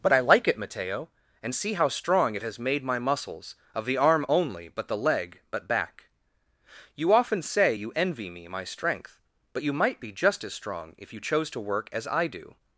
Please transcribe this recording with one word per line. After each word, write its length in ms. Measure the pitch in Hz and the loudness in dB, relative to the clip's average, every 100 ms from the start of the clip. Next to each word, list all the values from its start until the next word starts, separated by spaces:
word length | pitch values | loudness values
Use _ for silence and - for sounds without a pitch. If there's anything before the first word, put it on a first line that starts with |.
"But 120 | 185 | 10
I 60 | 135 | 8
like 280 | 127 208 - | 8 6 6
it, 100 | - | 0
Matteo; 520 | 101 110 92 104 160 _ _ _ | -4 -6 -4 -4 -6 _ _ _
and 100 | 117 | -8
see 200 | 127 208 | -4 -4
how 140 | 185 147 | 0 0
strong 480 | - - 185 131 | 0 2 2 2
it 60 | 104 | -2
has 160 | 113 104 | -8 -6
made 260 | 123 147 | -4 -2
my 160 | 131 123 | -2 -2
muscles, 560 | 127 143 - 80 - - _ | -2 -2 -4 -12 -14 -20 _
of 100 | 113 | -6
the 120 | 110 131 | -2 2
arm 280 | 147 160 143 | 4 4 2
only, 420 | 160 160 90 82 | 0 0 -6 -10
but 200 | - - | -10 -4
the 80 | 107 | -2
leg 440 | 139 120 87 - _ | 0 0 -4 -14 _
but 160 | 104 87 | -8 -2
back. 420 | 117 82 - _ _ _ _ _ _ _ - - | -2 -2 -10 _ _ _ _ _ _ _ -20 -20
You 180 | - 165 | -4 4
often 300 | 220 240 202 | 4 4 -4
say 320 | - 208 175 | -2 2 2
you 200 | 107 107 - | 2 -4 -2
envy 340 | 185 123 95 | -2 -2 -8
me 180 | 87 85 | -10 -10
my 160 | 92 | -8
strength, 560 | 92 - 170 107 - _ _ _ _ | -8 -6 -4 -4 -10 _ _ _ _
but 100 | - | -4
you 100 | 147 | -2
might 280 | 143 220 - | 0 -2 -2
be 120 | 107 | -12
just 320 | 101 190 196 | 0 0 2
as 100 | 101 | -10
strong 400 | - 107 90 80 - | -8 -6 -6 -8 -16
if 160 | 101 | -14
you 60 | 110 | -12
chose 300 | - 156 156 | -2 -2 -2
to 80 | 123 | -6
work 300 | 101 101 - | -4 -4 -4
as 160 | 113 113 | -8 -4
I 200 | 151 170 | -2 -4
do. 280 | 95 - - _ | -6 -16 -20 _